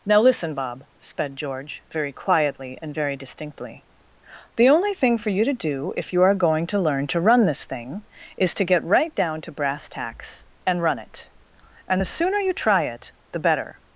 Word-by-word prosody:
"Now, 210 +1 +5
listen, 210 - +3
Bob," 130 -1 -6
sped 140 -2 -3
George, 135 0 -7
very 150 -3 -3
quietly 140 -6 -1
and 150 -2 -9
very 145 -2 -2
distinctly, 140 +3 -8 0.7
"the 240 +3 +6
only 365 +8 +4
thing 250 -10 +2
for 215 -1 -4
you 200 +1 +1
to 280 +5 0
do 150 - -4
if - - -5
you 180 - +3
are 195 +2 +5
going 165 -3 +1
to 205 +3 -1
learn 145 -6 0
to 170 - 0
run 225 +6 +5
this 150 -6 +3
thing, 135 - -9 0.3
is 185 -2 +4
to 200 - +4
get 180 -2 +3
right 305 - +2
down 155 -2 -2
to - - -11
brass 145 0 -4
tacks - - -7 0.2
and 180 -1 0
run 165 -1 +1
it, - - -13 0.6
and 185 0 0
the 190 - 0
sooner 360 - +4
you 380 -2 0
try 200 - +3
it, 120 -5 -7 0.2
the - - -5
better." - - -1
165 Hz, 200 wpm, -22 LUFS, 145-210 Hz, 0.7 s, the